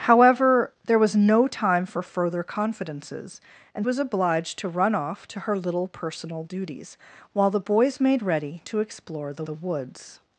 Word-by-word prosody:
However, 250 +1 +7
there 230 - +5
was 215 -1 +3
no 215 +4 +6
time 185 -8 +1
for 175 -1 -5
further 175 -1 -3
confidences, 175 -7 -7 0.4
and 210 +3 -4
was 250 +4 -1
obliged 185 -11 -1
to 195 - -4
run 185 +5 +1
off 190 +1 -4
to 200 - -10
her 210 0 -2
little 180 0 -3
personal 165 -2 -9
duties, 185 -3 -10 0.4
while 200 -1 +3
the 210 0 0
boys 225 +8 +2
made 265 -2 +3
ready 160 -3 -3
to 215 - -3
explore 155 -9 -7
the 155 - -8
the 155 -1 -7
woods. 155 -5 -8
190 Hz, 170 wpm, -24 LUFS, 165-220 Hz, 0.4 s, However